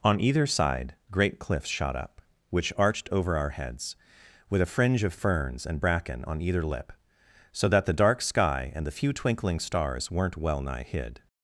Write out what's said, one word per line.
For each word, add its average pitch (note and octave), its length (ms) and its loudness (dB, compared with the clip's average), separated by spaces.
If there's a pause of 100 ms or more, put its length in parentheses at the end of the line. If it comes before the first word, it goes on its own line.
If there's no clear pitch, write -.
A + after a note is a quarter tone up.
On G#2 160 4
either C#3 280 2
side C2 480 0 (160)
great G2 260 2
cliffs - 320 -4
shot C2+ 260 -4
up, - 260 -10 (280)
which F2 280 -2
arched G#2 340 2
over F2+ 260 2
our D2 120 -2
heads, B1+ 460 -10 (540)
with G2 120 2
a F2+ 60 4
fringe B2 380 2
of F2+ 80 0
ferns D2 540 -2
and D#2 140 -4
bracken E2+ 460 -2
on D#2 140 -4
either F2 220 0
lip, C#2+ 300 -6 (600)
so - 160 0
that G2 180 6
the F#2+ 60 2
dark G#2 300 4
sky C#2 520 0
and D#2 120 -4
the D2+ 60 -4
few C#3 200 -2
twinkling A2+ 480 0
stars C#2 500 -4
weren't F2 260 0
well D2+ 260 -2
nigh B1+ 220 -6
hid. B1 360 -6 (240)